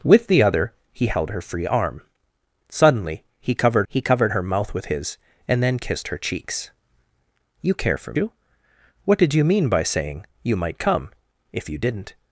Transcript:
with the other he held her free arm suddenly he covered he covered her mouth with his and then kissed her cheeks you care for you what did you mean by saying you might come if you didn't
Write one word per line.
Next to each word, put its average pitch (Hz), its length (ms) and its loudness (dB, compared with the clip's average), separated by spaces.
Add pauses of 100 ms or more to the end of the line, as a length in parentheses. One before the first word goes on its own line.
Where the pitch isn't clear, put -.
with 208 240 6
the 170 140 6
other 90 320 2 (180)
he - 160 -2
held 82 220 -2
her 101 120 -6
free 85 260 -6
arm 85 340 -2 (680)
suddenly 107 540 2 (160)
he 123 160 -2
covered 113 320 2
he 135 160 -2
covered 120 300 2
her 95 120 -2
mouth 95 300 -2
with 98 120 -6
his 73 320 -6 (300)
and 123 160 0
then 127 160 0
kissed - 300 -6
her 76 80 -6
cheeks - 540 -8 (920)
you 180 140 0
care 80 220 -2
for - 180 -12
you 202 180 -2 (720)
what 202 140 2
did 151 160 2
you 151 100 4
mean 180 240 2
by 85 140 2
saying 73 420 -6 (180)
you 113 140 0
might 85 220 -6
come 78 320 -2 (400)
if - 180 -8
you 76 100 -6
didn't 110 360 -6 (160)